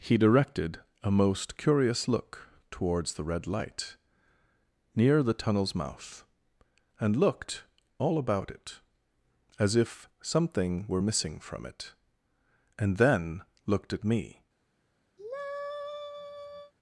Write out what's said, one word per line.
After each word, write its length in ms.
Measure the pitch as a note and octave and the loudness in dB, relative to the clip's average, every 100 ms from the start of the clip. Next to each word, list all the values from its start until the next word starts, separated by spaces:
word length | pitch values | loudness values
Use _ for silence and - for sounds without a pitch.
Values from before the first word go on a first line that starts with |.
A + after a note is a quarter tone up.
He 140 | - A#2 | 2 4
directed 600 | G#2+ B2 C#3 - E2 - _ _ | 6 6 4 -4 -6 -8 _ _
a 80 | G#2+ | 2
most 460 | G2 G2 F#2+ - - | 4 4 2 -6 -2
curious 500 | - D3 B2 A#2 - | 2 4 2 0 0
look 400 | A#2 - - - - _ | -2 -4 -20 -20 -20 _
towards 420 | - F2+ F2 D#2+ | -4 -2 0 -2
the 100 | - | -6
red 220 | D#2 E2+ | -4 -4
light 520 | - G#2+ C2+ - - - _ _ _ _ _ _ _ _ _ | -4 -6 -6 -10 -12 -16 _ _ _ _ _ _ _ _ _
near 260 | A2 B2 D3+ | 2 4 4
the 140 | B2 | 2
tunnel's 400 | A2+ - G2+ F#2+ | 0 0 0 0
mouth, 500 | F2+ C#2 B1+ - - _ _ _ _ _ _ _ _ | -4 -6 -10 -18 -18 _ _ _ _ _ _ _ _
and 160 | A2 | 0
looked 500 | A2 F#3 - - - - _ _ _ | 4 2 0 -10 -12 -14 _ _ _
all 180 | D3 D#3+ | 0 0
about 320 | A#2+ G2 - | 0 -2 -2
it, 300 | - - - _ _ _ _ _ _ _ - | -14 -16 -20 _ _ _ _ _ _ _ 0
as 160 | G#2 | 4
if 320 | A2+ A#2 - - _ | 4 2 -4 -20 _
something 680 | - D#3+ E3 - F2+ F2 G#2 | -2 0 2 0 0 -2 -2
were 160 | F#2 | 0
missing 360 | G2+ - E2+ D#2+ | 0 0 -4 -10
from 280 | - - A#1 | -12 -12 -12
it, 260 | - - _ _ _ _ _ _ _ _ - | -14 -18 _ _ _ _ _ _ _ _ -2
and 180 | G2+ F#2+ | 0 4
then 480 | B2 A2 E2 E2+ - _ - | 4 4 -2 -8 -12 _ -2
looked 260 | G2 - | -2 0
at 140 | F#2+ G#2 | -4 0
me. 380 | A2+ A#1+ - _ _ _ _ _ _ _ _ G#4 C#5 C#5+ C#5+ C#5+ D5 C#5+ D5 D5 C#5+ C#5+ C#5+ C#5+ C#5+ C#5+ _ | -2 -4 -16 _ _ _ _ _ _ _ _ -12 -10 -10 -10 -10 -10 -12 -14 -14 -16 -18 -18 -18 -20 -20 _